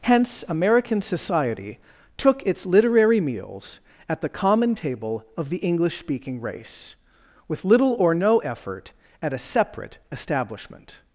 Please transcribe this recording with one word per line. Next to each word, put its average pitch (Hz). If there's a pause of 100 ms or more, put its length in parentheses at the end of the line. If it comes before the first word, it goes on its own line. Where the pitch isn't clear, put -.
Hence 240
American 208
society 120 (380)
took 269
its 185
literary 220
meals 98 (280)
at 160
the 156
common 220
table 113 (120)
of 143
the 175
English 170
speaking 131
race, 110 (520)
with 156
little 247
or 180
no 208
effort 98 (280)
at 143
a -
separate - (140)
establishment. 113 (140)